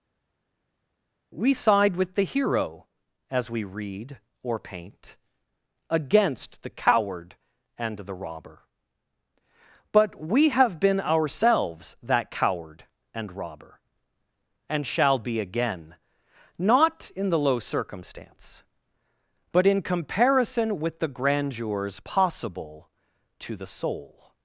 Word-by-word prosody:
We 270 +3 +2
side 205 -5 +4
with 185 0 -1
the 200 +1 +2
hero, 275 +8 -1 0.5
as 125 -2 -1
we 115 -1 -3
read 105 +6 -9 0.2
or 120 -3 -3
paint, 90 0 -15 0.7
against 165 - +1
the - - -9
coward 95 -5 +1 0.4
and 115 -3 -5
the 100 -1 -9
robber; 80 -4 -12 1.2
but 215 -1 +5
we 245 - +3
have 255 - +3
been 195 0 +3
ourselves 155 - +1
that - - +1
coward 80 -3 -2 0.3
and 110 -3 -6
robber, 95 - -11 0.9
and 150 -1 -1
shall 135 +2 +3
be 115 -1 -4
again, 95 -6 -4 0.6
not 260 - +4
in 195 +1 -2
the 165 -3 +2
low 140 -3 +2
circumstance, 100 -4 -8 0.9
but 180 +2 +4
in 195 0 +5
comparison 225 - +1
with 165 +1 -4
the 160 - 0
grandeurs 125 -8 -2
possible 95 - -3 0.5
to - - -8
the - - -10
soul. 70 - -8
140 Hz, 110 wpm, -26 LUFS, -, 1.2 s, but